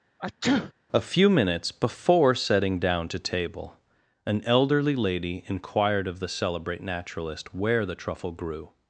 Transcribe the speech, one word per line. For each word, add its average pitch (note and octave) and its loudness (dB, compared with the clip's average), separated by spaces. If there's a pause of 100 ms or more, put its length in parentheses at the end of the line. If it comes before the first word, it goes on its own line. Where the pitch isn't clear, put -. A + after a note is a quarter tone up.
(920)
A A#2 4
few F#3+ 4
minutes F#2+ 2
before C3+ 4
setting G2 2
down F2 0
to - -8
table, E2 -6 (480)
an G#2 -2
elderly C#3 2
lady F2+ -2
inquired G2+ 0
of F2+ -8
the F#2 -4
celebrate F2 -4
naturalist E2+ -8
where G#2+ 0
the F2+ -6
truffle F2 -8
grew. D#2+ -8 (200)